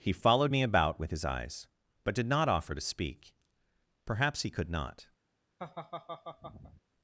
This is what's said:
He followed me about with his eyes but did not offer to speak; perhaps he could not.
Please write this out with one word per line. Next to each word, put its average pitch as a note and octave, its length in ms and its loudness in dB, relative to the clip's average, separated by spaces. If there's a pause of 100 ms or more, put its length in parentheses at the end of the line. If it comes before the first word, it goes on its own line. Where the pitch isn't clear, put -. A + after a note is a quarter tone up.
He F#2+ 120 2
followed C3 380 6
me C3+ 140 2
about F2 380 4
with D#2+ 100 -4
his F2 160 -4
eyes B1+ 440 -4 (360)
but G2+ 100 0
did A#2 120 0
not C#3+ 240 2
offer D#2+ 240 0
to C#2 80 -8
speak; - 500 -6 (720)
perhaps C#3+ 380 0
he G#2 80 -4
could E2+ 180 -4
not. D#2+ 400 -6 (2000)